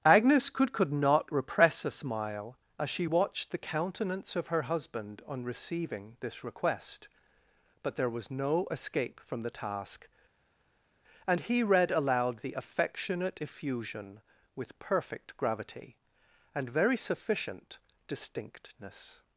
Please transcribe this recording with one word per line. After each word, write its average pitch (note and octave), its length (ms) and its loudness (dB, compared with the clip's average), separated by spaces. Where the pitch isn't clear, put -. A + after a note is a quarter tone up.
Agnes A3 440 8
could - 240 2
could D#3+ 180 0
not D3 400 4
repress - 540 4
a C#3+ 60 -2
smile G#2+ 640 -6
as D3 100 -2
she - 160 -2
watched E3+ 480 0
the E3 60 -4
countenance F#3 800 -4
of E3+ 100 -2
her D#3+ 160 0
husband A#2 640 -4
on B2+ 160 -6
receiving A#2+ 800 -6
this - 240 -8
request, - 640 -4
but C#3+ 140 -4
there C3 120 0
was A#2 220 -6
no C#3 400 0
escape - 480 -4
from A#2+ 220 -6
the A#2 100 -4
task, G2+ 560 -8
and F3 160 2
he A#3+ 220 2
read F3+ 280 6
aloud B2+ 480 2
the C3 180 -6
affectionate - 840 -2
effusion A2 800 -6
with - 240 -10
perfect - 560 -2
gravity, A2+ 600 -4
and C3+ 140 -4
very F3+ 280 2
sufficient - 840 -4
distinctness. - 1120 -10